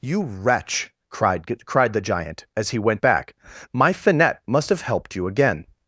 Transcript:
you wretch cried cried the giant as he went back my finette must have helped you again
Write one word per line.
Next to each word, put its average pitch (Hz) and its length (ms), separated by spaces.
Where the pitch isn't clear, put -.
you 170 200
wretch 110 720
cried 95 560
cried 127 260
the 107 80
giant 87 460
as 107 140
he 117 80
went 107 240
back 110 340
my 131 180
finette 165 560
must 139 220
have 190 140
helped - 340
you 90 100
again 101 380